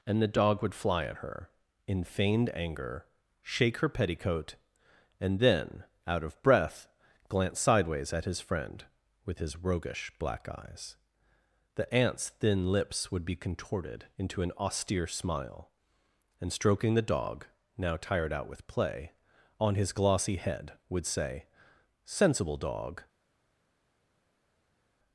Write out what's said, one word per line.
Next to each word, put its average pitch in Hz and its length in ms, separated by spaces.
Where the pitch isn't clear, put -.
and 110 160
the 110 60
dog 104 340
would 101 140
fly 87 300
at 55 120
her - 320
in 95 160
feigned 104 520
anger, 69 500
shake - 360
her 156 120
petticoat, 87 640
and 95 200
then, 87 440
out 85 160
of 78 180
breath, 113 460
glance 95 320
sideways 82 540
at 82 120
his 90 140
friend 65 460
with 90 140
his 80 180
roguish 87 600
black 65 300
eyes. - 480
The - 180
Aunt's 120 360
thin 95 420
lips - 400
would 87 140
be 90 100
contorted 82 720
into 95 240
an 87 160
austere 92 480
smile, 69 680
and 90 120
stroking 110 420
the 113 80
dog, 65 440
now 87 200
tired 80 360
out 69 160
with - 200
play, 82 440
on 104 160
his 101 160
glossy 98 440
head, 76 380
would 87 160
say: 71 400
"Sensible 98 540
dog! 62 440